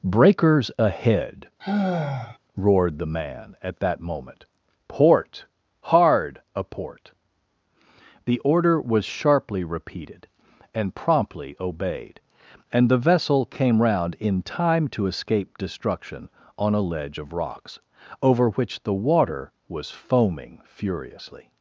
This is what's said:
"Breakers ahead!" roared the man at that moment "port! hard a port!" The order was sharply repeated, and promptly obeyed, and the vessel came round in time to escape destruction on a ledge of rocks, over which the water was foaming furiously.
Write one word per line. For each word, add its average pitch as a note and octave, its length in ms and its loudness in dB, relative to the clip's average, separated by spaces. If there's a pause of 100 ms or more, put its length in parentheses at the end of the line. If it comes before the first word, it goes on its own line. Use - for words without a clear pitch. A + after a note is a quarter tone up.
"Breakers C#3+ 760 4
ahead!" G#2+ 680 0 (1080)
roared F#2 420 2
the E2 60 -4
man D#2+ 580 -8
at F#2 160 -8
that F2+ 220 -2
moment D2+ 440 -10 (440)
"port! - 560 2 (380)
hard B2+ 580 2 (120)
a F#2+ 120 -6
port!" - 480 -12 (1120)
The A#2+ 140 0
order E3 420 2
was A2 240 0
sharply - 580 0
repeated, E2 640 -10 (480)
and G2+ 180 -2
promptly F2 680 -2
obeyed, E2+ 580 -6 (540)
and A#2+ 180 4
the B2+ 60 6
vessel C#3 480 2
came A#2+ 360 2
round F#2 380 0
in G2 240 0
time E3 460 -2
to G2+ 180 -4
escape F#2+ 500 -4
destruction F2 680 -8 (300)
on G#2 160 0
a G#2 80 2
ledge D#2 380 -6
of D2 160 -12
rocks, D#2 480 -8 (420)
over B2 280 4
which - 340 -6
the G2+ 100 -2
water G2 560 0 (160)
was D#2 240 -10
foaming D#2 720 0
furiously. - 880 -10 (100)